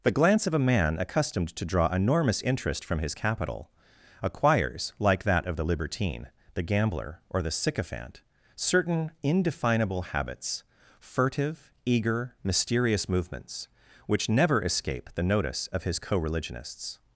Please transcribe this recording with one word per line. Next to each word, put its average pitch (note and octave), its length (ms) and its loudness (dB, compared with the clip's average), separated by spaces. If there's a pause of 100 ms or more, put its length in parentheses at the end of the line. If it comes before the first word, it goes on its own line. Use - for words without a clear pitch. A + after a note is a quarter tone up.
The B2 80 4
glance F#3 360 4
of D#3+ 80 0
a D#3 40 4
man G#2 380 4
accustomed F#2 520 -2
to - 160 -6
draw E2 280 2
enormous A2+ 480 2
interest A2+ 420 -2
from E2 160 -2
his D2+ 140 -2
capital F2+ 560 -4 (540)
acquires, G2 720 0
like G2 280 2
that F2 200 4
of F2 120 -4
the D#2+ 60 -2
libertine, D#2 680 -2 (260)
the F#2 80 -2
gambler, F2 680 -2
or F#2 140 0
the D#2+ 80 -2
sycophant, - 720 -6 (320)
certain E3+ 560 0 (100)
indefinable A#2 800 0
habits, - 600 -6 (360)
furtive, C#3 720 -2 (140)
eager, A#2 480 0 (100)
mysterious A2+ 640 0
movements, - 600 -4 (400)
which G#2 200 0
never C3 360 4
escape - 500 -4
the - 80 -2
notice F2+ 500 0
of F#2 120 -4
his E2+ 160 -2
co - 180 -2
religionists. D#2 800 -6 (180)